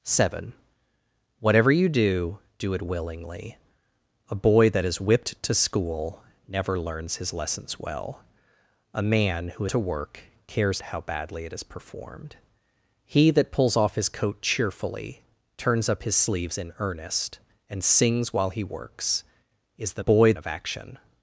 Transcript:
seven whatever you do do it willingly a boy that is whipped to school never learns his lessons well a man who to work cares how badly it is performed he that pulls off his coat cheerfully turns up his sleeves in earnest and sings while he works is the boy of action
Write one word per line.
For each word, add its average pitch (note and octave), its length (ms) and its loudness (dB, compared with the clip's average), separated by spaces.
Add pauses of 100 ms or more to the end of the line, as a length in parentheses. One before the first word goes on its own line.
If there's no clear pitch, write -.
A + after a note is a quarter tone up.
seven F2+ 500 -2 (840)
whatever A2 320 6
you F3 160 4
do G2 520 0 (180)
do G2 160 -4
it F#2 80 -4
willingly E2+ 760 -8 (720)
a G#2+ 60 -4
boy A2 360 6
that F#2+ 140 0
is F2 140 -2
whipped G#2+ 440 0
to - 100 -2
school E2 720 -2 (240)
never F#2+ 320 -2
learns E2 380 -6
his F2+ 160 -6
lessons - 460 -6
well D2 440 -8 (720)
a A2 80 0
man G2+ 460 0
who G2+ 200 -6
to B2+ 100 0
work E2 440 -4 (240)
cares G2+ 360 0
how F2 160 -8
badly E2 460 -8
it E2 80 -10
is - 100 -10
performed - 720 -14 (680)
he D#3 260 6
that D3 220 2
pulls B2+ 240 4
off G#2+ 180 2
his G#2+ 140 -2
coat - 320 -4
cheerfully G#2+ 800 -4 (340)
turns A#2 320 0
up G#2+ 160 -2
his G#2+ 140 0
sleeves F2 400 -2
in E2+ 200 -8
earnest E2+ 640 -6 (300)
and G2 160 -6
sings A#2+ 480 2
while F#2+ 160 0
he G2+ 160 -4
works - 580 -6 (540)
is G#2+ 160 -8
the G2+ 100 -8
boy A2 380 6
of - 100 -12
action - 520 -10 (240)